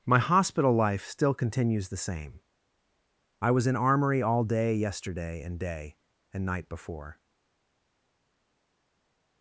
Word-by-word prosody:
My 125 0 +5
hospital 165 -2 +4
life 105 -4 +1
still 140 -3 0
continues 115 -5 -1
the 95 - -8
same 80 -7 -7 1.0
I 115 +3 +2
was 125 0 +3
in 130 - +2
Armory 135 +2 +3
all 120 0 +2
day 115 0 0
yesterday 90 -5 -5
and 85 0 -9
day 80 -4 -8 0.4
and 95 0 -5
night 90 -3 -5
before. 80 -3 -13
110 Hz, 120 wpm, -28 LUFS, 85-125 Hz, 1.0 s, My